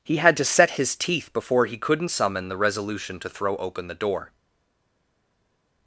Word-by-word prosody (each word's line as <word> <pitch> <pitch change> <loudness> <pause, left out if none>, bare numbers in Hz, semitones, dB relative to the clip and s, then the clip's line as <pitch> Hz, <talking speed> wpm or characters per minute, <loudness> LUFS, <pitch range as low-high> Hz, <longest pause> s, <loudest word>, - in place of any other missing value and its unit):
He 160 - -1
had 165 -1 +7
to 145 - +1
set 170 +6 +6
his 135 -3 -1
teeth 175 -5 -2
before 125 -2 +2
he 120 +1 -10
couldn't 155 +8 0
summon 95 - -1
the 95 - -7
resolution 105 -2 -3
to - - -8
throw 100 0 -3
open 90 -1 -8
the 85 - -9
door. - - -4
110 Hz, 175 wpm, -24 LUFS, 100-155 Hz, -, had